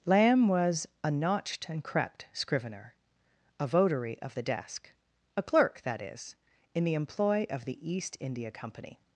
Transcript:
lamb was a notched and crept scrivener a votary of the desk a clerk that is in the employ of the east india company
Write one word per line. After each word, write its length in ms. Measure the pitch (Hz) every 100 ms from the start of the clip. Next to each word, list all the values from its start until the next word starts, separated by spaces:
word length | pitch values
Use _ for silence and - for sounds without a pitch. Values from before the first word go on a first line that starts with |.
lamb 420 | - 196 220 254 226
was 400 | 180 175 165 - _
a 80 | 156
notched 580 | 147 165 202 - - -
and 140 | 160
crept 420 | - 165 - - -
scrivener 640 | - - 139 117 101 113 _ _ _ _ _ _ _
a 80 | 139
votary 500 | 165 190 139 117 -
of 140 | 135
the 80 | -
desk 500 | 123 120 - - - _ _ _ _ -
a 60 |
clerk 380 | - 320 - -
that 200 | 131 110
is 340 | 101 - - - _ _ _
in 120 | 170
the 100 | 170
employ 500 | 156 151 - 202 208 214
of 140 | 135
the 120 | 120 - 160
east 300 | 185 - -
india 300 | 135 120 113
company 520 | - 113 - - - _